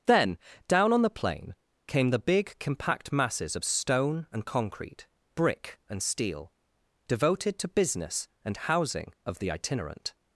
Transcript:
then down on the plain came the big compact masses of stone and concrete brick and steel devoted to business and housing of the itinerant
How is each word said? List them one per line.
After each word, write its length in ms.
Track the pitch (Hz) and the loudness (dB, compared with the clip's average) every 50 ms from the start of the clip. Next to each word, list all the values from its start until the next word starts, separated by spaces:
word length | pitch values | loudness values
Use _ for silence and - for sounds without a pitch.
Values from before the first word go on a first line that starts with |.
| _ | _
then 300 | - 240 202 120 95 87 - _ - - - _ | 6 6 6 6 4 0 -4 _ -20 -20 -20 _
down 260 | - 180 180 202 220 233 | 2 4 4 4 4 4
on 80 | 240 | 4
the 80 | 233 208 | 4 2
plain 460 | - - - 95 78 - - 90 92 _ _ _ _ _ _ | 0 0 -2 -2 -2 -2 -8 -14 -14 _ _ _ _ _ _
came 220 | - - 139 131 127 | 0 2 4 4 4
the 160 | 123 113 - | 2 2 2
big 300 | - 180 196 202 - - _ | 4 2 2 2 -2 -10 _
compact 520 | - 151 139 - - - 165 - - - | -4 -4 -4 -2 -2 -2 -2 -2 -4 -2
masses 440 | 143 143 135 117 - - 82 76 - | 0 0 0 0 -2 -6 -6 -6 -6
of 80 | 87 - | -6 -4
stone 640 | - - - - - 131 127 135 143 156 165 156 _ | -2 -2 -2 0 2 2 2 2 0 -2 -4 -8 _
and 140 | - - - | -8 -8 -8
concrete 640 | - - 127 113 101 - - - - - - - _ _ _ _ _ _ | -2 -2 -2 -2 -2 -6 -10 -12 -14 -14 -20 -20 _ _ _ _ _ _
brick 440 | - 165 143 - _ - - - _ _ _ | 0 0 0 0 _ -10 -18 -18 _ _ _
and 120 | 107 95 | -6 -4
steel 500 | - - - - 117 98 78 73 78 - _ _ _ _ _ _ _ _ _ _ _ | -4 -4 -2 -2 -2 -2 -4 -6 -10 -14 _ _ _ _ _ _ _ _ _ _ _
devoted 520 | - 131 107 147 156 190 190 - 208 196 - | -4 0 2 2 2 2 2 -2 -4 -4 -4
to 80 | - | -8
business 600 | 180 _ 214 190 - - 90 82 - - - - _ _ _ _ | -2 _ 2 2 2 0 -4 -6 -4 -6 -6 -6 _ _ _ _
and 120 | 104 101 | -6 -6
housing 560 | - - - 156 175 165 - - 82 - - - _ _ | -4 -2 0 0 0 0 -2 -4 -6 -8 -10 -16 _ _
of 140 | 104 92 - | -8 -6 -4
the 120 | 101 92 | -4 -4
itinerant 640 | 78 82 - - 143 120 82 73 - - _ - _ _ _ _ _ | -4 -4 -4 -4 -4 -4 -4 -8 -10 -10 _ -12 _ _ _ _ _